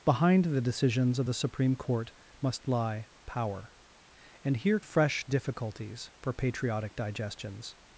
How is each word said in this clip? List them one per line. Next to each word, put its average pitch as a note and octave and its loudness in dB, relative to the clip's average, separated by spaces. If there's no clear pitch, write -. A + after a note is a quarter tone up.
Behind E3+ 6
the C#3+ 2
decisions B2 2
of B2 0
the B2 0
Supreme C3 0
Court A#2 -4
must - -2
lie A2+ -2
power. A2 -6
And C#3 2
here G3+ 2
fresh - 2
difficulties A#2 -4
for C3 -2
patriotic A2 -2
digestions. G#2 -8